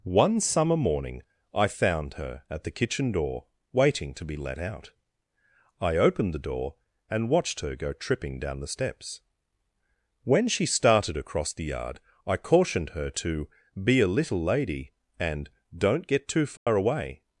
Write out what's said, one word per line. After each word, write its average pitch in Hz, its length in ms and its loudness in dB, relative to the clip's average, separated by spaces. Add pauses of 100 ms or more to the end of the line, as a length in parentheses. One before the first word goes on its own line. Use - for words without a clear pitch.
"One 131 360 6
summer 165 380 2
morning 69 440 0 (320)
I 101 140 2
found 80 480 0
her 65 340 -8
at 80 140 -8
the 82 80 -6
kitchen 123 400 -2
door 71 340 -4 (260)
waiting 123 440 0
to 87 100 -12
be 76 100 -8
let 67 220 -8
out. 87 360 -10 (880)
I 85 160 0
opened 104 380 2
the 71 140 -8
door 65 280 -6 (320)
and 113 220 -4
watched 165 300 0
her 69 160 -6
go 71 180 -6
tripping 69 460 -4
down 67 220 -6
the 69 120 -8
steps. - 480 -8 (1000)
When 139 240 2
she 202 180 0
started 110 520 2
across 73 360 -4
the 82 120 -6
yard 62 340 -6 (260)
I 95 120 0
cautioned 165 540 2
her 71 200 -6
to 78 360 -4 (340)
'be 127 180 4
a 104 80 6
little 95 360 0
lady, 85 480 -2 (280)
and 76 320 -4 (240)
don't 101 320 0
get 139 200 0
too 156 200 0
far - 280 -2
away.' 98 460 0 (180)